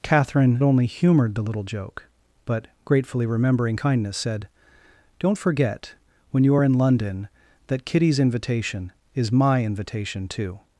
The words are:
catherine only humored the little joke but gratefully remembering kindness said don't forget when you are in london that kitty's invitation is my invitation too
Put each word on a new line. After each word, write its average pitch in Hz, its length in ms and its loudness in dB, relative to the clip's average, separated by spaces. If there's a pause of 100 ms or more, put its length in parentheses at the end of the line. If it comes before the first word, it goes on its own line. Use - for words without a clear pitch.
catherine 135 600 2
only 131 220 4
humored 131 500 2
the 113 60 -4
little 107 220 -6
joke 98 400 -12 (420)
but 113 220 -4 (180)
gratefully 131 400 0
remembering 117 520 0
kindness 113 420 -2
said 110 300 -8 (720)
don't 196 180 0
forget 135 540 -2 (400)
when 131 100 2
you 139 140 6
are 143 100 4
in 131 140 4
london 107 500 0 (380)
that 131 180 -6
kitty's 160 340 0
invitation 117 720 -2 (240)
is 113 180 -2
my 131 300 2
invitation 101 680 -6
too 98 320 -8 (180)